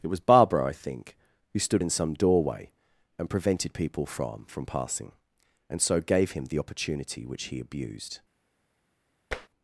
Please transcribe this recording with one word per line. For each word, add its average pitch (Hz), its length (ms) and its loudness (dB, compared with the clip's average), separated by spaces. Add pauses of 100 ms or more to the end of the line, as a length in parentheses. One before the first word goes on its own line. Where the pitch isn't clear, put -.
It - 40 -6
was 87 120 -4
Barbara, 98 460 8
I 69 80 -2
think, - 420 -12 (380)
who 104 60 -2
stood 98 240 2
in 87 80 -2
some 82 240 -2
doorway, 73 580 2 (460)
and 85 120 -6
prevented 92 440 0
people 78 320 -4
from 55 400 -8
from - 200 -10
passing, - 500 -6 (580)
and 85 100 -4
so 85 200 2
gave 92 320 2
him 71 120 -6
the 73 140 -4
opportunity - 680 -6
which 62 200 -10
he 65 140 -8
abused. 58 600 -10 (1400)